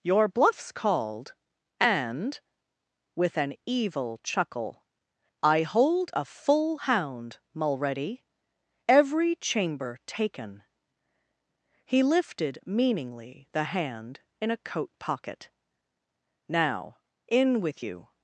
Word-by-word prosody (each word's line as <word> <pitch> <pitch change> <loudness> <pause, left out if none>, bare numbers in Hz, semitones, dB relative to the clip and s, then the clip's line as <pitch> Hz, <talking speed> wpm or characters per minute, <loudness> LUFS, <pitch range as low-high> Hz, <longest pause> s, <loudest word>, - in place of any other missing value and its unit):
Your 200 +5 +5
bluff's 250 - +3
called, 115 - -2 0.5
and" 170 - +2 0.8
with 175 -1 0
an 140 -2 -1
evil 165 - -2
chuckle - - -3 0.6
"I 155 +1 +6
hold 295 - +3
a - - -1
full 310 +1 +1
hound, 140 - -1
Mulready, 145 - -2 0.6
every 300 +6 +6
chamber 145 - -2
taken." 115 - -5 1.2
He 260 +1 +4
lifted 270 - +1
meaningly 140 - -2
the 155 0 0
hand 135 -8 -5 0.2
in 220 +1 0
a 230 - -1
coat - - -6
pocket. - - -7 1.0
"Now, - - 0 0.3
in 250 -1 +4
with 160 -5 -4
you." 90 -1 -9
175 Hz, 100 wpm, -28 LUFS, -, 1.2 s, I